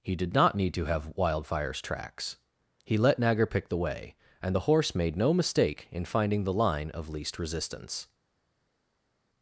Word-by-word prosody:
He 95 Hz, -, -3 dB
did 90 Hz, 0 st, -3 dB
not -, -, +6 dB
need 95 Hz, -3 st, 0 dB
to 85 Hz, -, -2 dB
have 80 Hz, 0 st, -3 dB
Wildfire's 80 Hz, 0 st, -1 dB
tracks. -, -, -6 dB, 0.5 s
He 110 Hz, -, 0 dB
let 125 Hz, +5 st, +5 dB
Nagger 115 Hz, -1 st, +4 dB
pick 100 Hz, -2 st, -3 dB
the 85 Hz, -, -1 dB
way, 85 Hz, -5 st, -4 dB, 0.3 s
and 95 Hz, +1 st, 0 dB
the 95 Hz, -, +2 dB
horse 155 Hz, -2 st, +3 dB
made 85 Hz, -3 st, -1 dB
no 155 Hz, -, +4 dB
mistake 170 Hz, -, +2 dB
in 85 Hz, 0 st, -5 dB
finding 105 Hz, +1 st, +1 dB
the 95 Hz, -, 0 dB
line 80 Hz, -8 st, +1 dB
of 80 Hz, -1 st, -9 dB
least 75 Hz, -1 st, -6 dB
resistance. 80 Hz, -2 st, -5 dB
90 Hz, 170 wpm, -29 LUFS, 80-110 Hz, 0.5 s, not